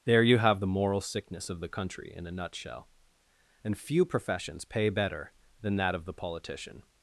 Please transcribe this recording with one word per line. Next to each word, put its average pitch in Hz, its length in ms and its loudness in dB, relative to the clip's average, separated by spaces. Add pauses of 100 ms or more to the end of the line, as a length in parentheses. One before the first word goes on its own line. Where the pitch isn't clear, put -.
There 117 180 8
you 120 160 8
have 107 220 6
the 98 80 -2
moral 98 340 2
sickness - 480 -8
of 87 100 -6
the 85 80 -8
country - 480 -8
in 85 100 -10
a 85 60 -10
nutshell. 85 560 -10 (760)
And 104 140 -2
few 170 280 2
professions 90 580 -4
pay 107 260 0
better 92 440 -2 (280)
than 101 140 0
that 92 200 2
of 85 100 -8
the 90 80 -8
politician. - 720 -10 (200)